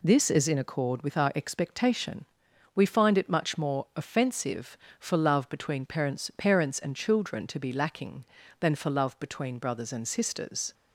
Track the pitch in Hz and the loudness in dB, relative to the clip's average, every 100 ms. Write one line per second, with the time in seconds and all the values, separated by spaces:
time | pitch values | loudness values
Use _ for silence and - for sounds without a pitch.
0 | 165 269 - 160 147 143 127 - 127 127 | 6 6 6 2 4 0 -2 -2 -2 -2
1 | 143 160 143 143 - - 170 - 247 233 | -2 2 2 0 -4 -4 -4 0 0 0
2 | - - - _ _ _ _ - 196 - | -6 -10 -14 _ _ _ _ 2 4 6
3 | 214 196 180 165 - - 147 139 - - | 6 4 2 -2 -2 -4 -2 -2 -4 -10
4 | - 233 254 - - 87 - - - - | -2 2 2 0 -6 -6 -10 -18 -20 -18
5 | - 170 156 143 135 147 - 139 127 165 | -2 2 4 2 0 -8 -4 -6 -4 -2
6 | 143 139 - - 202 190 147 - - 131 | -2 -4 -10 -2 2 4 2 -2 -6 -4
7 | - 220 185 - - 151 131 131 156 - | 0 0 0 -6 -6 -6 -4 -2 -4 -4
8 | - 135 - - - - 165 147 156 139 | -12 -12 -18 -20 -20 -2 0 0 -2 0
9 | 131 - 143 - 135 123 131 113 113 120 | -2 -4 -12 -8 -8 -4 -6 -4 -6 -6
10 | 113 - 226 - - - - _ _ | -4 -2 -4 -4 -8 -6 -8 _ _